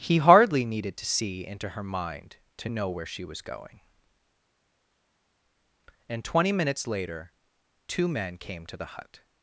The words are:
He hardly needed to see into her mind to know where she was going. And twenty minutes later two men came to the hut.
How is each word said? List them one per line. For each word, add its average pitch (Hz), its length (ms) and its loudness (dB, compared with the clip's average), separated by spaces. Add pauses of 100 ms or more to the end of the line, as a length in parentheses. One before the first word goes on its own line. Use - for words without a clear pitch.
He 165 160 2
hardly 165 480 8
needed 107 320 -4
to - 100 -12
see 92 400 -4
into 101 260 -10
her 107 120 -8
mind 90 540 -6 (220)
to - 100 -8
know 107 200 -2
where 85 160 -6
she 92 200 -10
was 80 160 -12
going. - 400 -14 (2250)
And 113 160 -6
twenty 180 300 2
minutes 147 340 -2
later 87 440 -6 (540)
two 180 220 0
men 95 300 -4
came 85 280 -12
to 90 120 -14
the - 180 -10
hut. - 300 -18 (180)